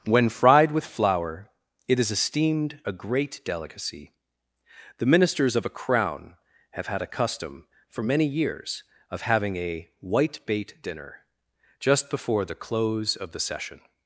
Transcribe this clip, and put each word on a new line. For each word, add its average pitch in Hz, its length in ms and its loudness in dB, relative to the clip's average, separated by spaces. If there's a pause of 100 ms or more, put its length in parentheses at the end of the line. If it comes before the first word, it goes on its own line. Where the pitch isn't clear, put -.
When 117 240 6
fried 143 420 8
with 151 120 0
flour, 90 680 -2 (360)
it 127 120 4
is 113 100 2
esteemed 151 760 -2
a 107 80 -4
great 123 520 -4
delicacy. 78 680 -10 (880)
The 120 80 0
ministers 139 500 4
of 101 100 0
a - 40 -4
Crown 101 680 -2 (360)
have - 140 -8
had 98 160 -4
a 90 40 -6
custom, - 600 -6 (220)
for - 160 -6
many 143 200 2
years, 139 600 -4 (260)
of 92 120 -8
having 104 340 0
a 87 320 -6 (120)
"whitebait 107 840 -4
dinner" 78 420 -12 (540)
just - 320 2
before 110 340 0
the 82 100 -10
close 110 600 -2
of 90 160 -10
the 90 80 -12
session. - 420 -8 (240)